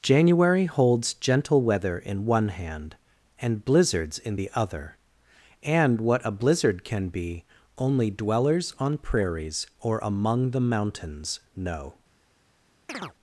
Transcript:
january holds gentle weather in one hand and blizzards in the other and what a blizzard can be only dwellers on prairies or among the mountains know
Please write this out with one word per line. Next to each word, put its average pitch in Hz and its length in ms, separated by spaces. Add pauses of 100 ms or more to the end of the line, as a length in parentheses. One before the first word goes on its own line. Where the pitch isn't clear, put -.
january 175 600
holds 123 480
gentle 139 480
weather 98 380
in 98 260
one 113 220
hand 80 480 (440)
and 113 240
blizzards 107 540
in 104 200
the 98 200
other 87 420 (640)
and 147 400
what 120 240
a 113 60
blizzard 110 540
can 95 240
be 85 360 (320)
only 131 320
dwellers 117 720
on 143 180
prairies 82 680 (140)
or 110 200
among 110 500
the 127 100
mountains 104 800 (160)
know 80 420 (1200)